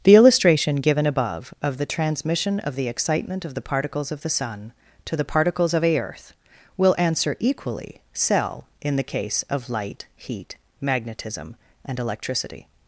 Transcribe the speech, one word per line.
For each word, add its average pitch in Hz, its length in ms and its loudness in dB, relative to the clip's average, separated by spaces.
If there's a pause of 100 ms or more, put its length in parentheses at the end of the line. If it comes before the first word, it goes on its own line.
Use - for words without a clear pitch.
The 202 120 12
illustration 185 600 8
given 147 280 2
above 120 560 -2
of 139 160 -2
the 143 80 -2
transmission 160 760 -2
of 135 140 -6
the 131 120 -2
Excitement 165 580 -4
of 143 80 -10
the 156 80 -6
Particles 143 500 -4
of 147 120 -10
the 165 80 -4
Sun 110 400 -6 (340)
to - 100 -4
the 147 80 -2
Particles 165 520 0
of 160 80 2
a 165 160 2
Earth, - 340 -10 (420)
will 185 220 4
answer 165 420 0
equally - 640 -4 (100)
cell - 540 -2 (160)
in 143 140 -2
the 135 80 0
case 104 480 -4
of 127 180 -4
Light, 113 460 -6
Heat, - 420 -10 (240)
Magnetism 113 760 -6 (280)
and 127 140 -6
Electricity. - 680 -6 (180)